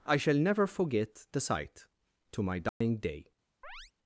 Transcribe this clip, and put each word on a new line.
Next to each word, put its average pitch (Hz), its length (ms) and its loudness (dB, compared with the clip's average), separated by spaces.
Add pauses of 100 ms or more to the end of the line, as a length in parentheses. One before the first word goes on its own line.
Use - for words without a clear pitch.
I 147 120 2
shall 143 200 2
never 202 280 4
forget 131 640 -2
the 143 80 -2
sight, - 460 -4 (460)
to - 100 -4
my 92 160 0
dying 113 400 0
day. 76 340 -6 (760)